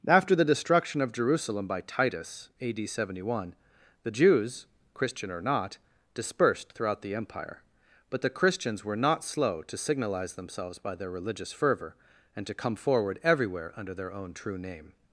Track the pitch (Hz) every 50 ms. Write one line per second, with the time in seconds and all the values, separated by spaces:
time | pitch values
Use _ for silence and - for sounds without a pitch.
0 | - - 165 190 185 - 190 165 170 147 147 - - - 170 170 165 - - 147
1 | 135 120 110 120 117 123 156 160 - - 107 101 98 92 95 90 - - - -
2 | 131 123 92 82 82 - - - - - _ _ 127 120 113 107 104 101 - -
3 | 107 95 92 92 92 110 120 110 92 87 - _ _ _ _ _ - _ _ _
4 | _ 113 104 110 160 196 175 117 104 120 127 - - _ _ _ _ _ _ -
5 | 135 120 - - - 98 90 85 92 127 143 117 95 98 - - _ _ _ _
6 | _ _ _ - 113 - - - 180 131 - - - _ - - 117 107 104 -
7 | - 101 101 113 107 - - 87 78 - - - _ _ _ _ _ _ _ _
8 | _ _ - 131 - 131 - - 180 185 180 - - 123 107 98 - 107 104 110
9 | 127 147 160 156 - - - 151 139 110 87 80 78 - - 98 - - 151 135
10 | 117 104 98 92 92 92 - - 92 85 - - 92 90 87 - - 101 92 85
11 | 98 92 90 90 90 110 107 95 92 - - - 151 143 120 87 82 80 - _
12 | _ _ _ _ _ _ _ 113 101 - 101 - - 123 110 - - 143 135 117
13 | 104 98 95 - - 165 170 139 123 98 90 87 80 87 - 110 101 92 92 92
14 | 95 92 98 101 95 87 82 - - 107 98 90 90 92 87 80 78 82 _ _
15 | _ _